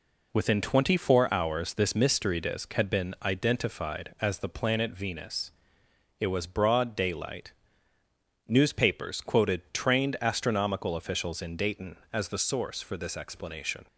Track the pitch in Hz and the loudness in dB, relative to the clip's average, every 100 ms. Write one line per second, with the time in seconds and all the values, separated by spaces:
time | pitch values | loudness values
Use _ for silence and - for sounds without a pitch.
0 | _ _ _ 110 - 104 - 135 135 185 | _ _ _ 0 2 2 4 2 4 2
1 | - 127 123 98 82 78 87 - 104 107 | 6 6 6 2 0 -2 -4 0 0 4
2 | 135 - 101 85 85 85 - - 104 101 | 2 2 0 -2 -2 -6 -4 -2 0 0
3 | 90 - 101 95 117 120 120 - 78 78 | -2 -4 -4 0 0 0 -2 -4 -6 -6
4 | 87 - 107 98 87 - 113 113 117 95 | -10 -2 -2 -2 -6 -2 0 0 -2 -4
5 | 98 82 82 - - _ _ _ _ _ | -6 -6 -8 -8 -10 _ _ _ _ _
6 | _ _ 101 92 87 98 107 123 123 104 | _ _ -2 -2 -4 2 4 4 0 0
7 | 92 78 78 - - _ _ _ _ _ | -2 -2 -8 -10 -14 _ _ _ _ _
8 | _ _ _ _ - 120 147 - 113 - | _ _ _ _ 2 4 4 4 4 4
9 | 87 - - 117 101 90 _ - 131 127 | -8 -8 2 2 4 0 _ -2 2 2
10 | 139 131 117 - 123 104 101 95 95 82 | 0 -2 -2 0 0 0 0 -2 -2 -4
11 | - 90 90 80 87 85 104 101 92 82 | -4 -4 -4 -6 -8 -2 -2 -4 -12 -14
12 | _ 110 98 101 - 131 98 - - 92 | _ -6 -4 -4 -2 -2 -4 -8 -8 -6
13 | 85 82 76 - 85 80 76 - - | -6 -8 -10 -10 -10 -6 -6 -8 -14